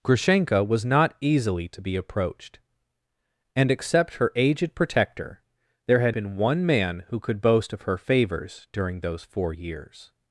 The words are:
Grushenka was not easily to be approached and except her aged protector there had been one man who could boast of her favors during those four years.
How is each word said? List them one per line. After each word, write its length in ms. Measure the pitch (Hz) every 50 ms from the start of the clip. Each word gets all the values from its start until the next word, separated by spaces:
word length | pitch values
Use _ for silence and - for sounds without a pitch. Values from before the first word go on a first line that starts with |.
| _
Grushenka 600 | - 127 117 - - 185 196 180 - 107 98 104
was 180 | 104 113 117 107
not 320 | 123 135 147 160 - - _
easily 460 | 139 147 151 143 113 107 92 87 85
to 140 | 85 - -
be 140 | 92 95 92
approached 640 | 92 90 - - 107 92 85 - _ - - - _ _ _ _ _ _ _ _ _ _ _ _ _ _ _ _ _ _ _ _
and 140 | 127 135 131
except 460 | 135 - - - - 165 170 - -
her 160 | - 123 117 _
aged 400 | 120 127 139 151 - 180 165 _
protector 680 | - 170 - - 127 104 - _ - - - - _ _ _ _ _ _ _ _ _ _
there 120 | - 123 123
had 160 | 123 120
been 260 | 110 110 104 98 98
one 300 | 95 104 120 151 175 180
man 380 | 170 151 110 95 90 87 87 - -
who 120 | 120 110
could 200 | - - 113 101
boast 320 | - 113 113 113 107 -
of 100 | - -
her 140 | - - 92
favors 720 | 92 _ - 131 127 120 87 85 73 73 - - - - _
during 280 | - 104 95 90 90 90
those 220 | 85 85 85 82
four 300 | - _ _ 104 90 82
years. 600 | 80 80 87 85 80 73 - - _ - - _ _ _ _ _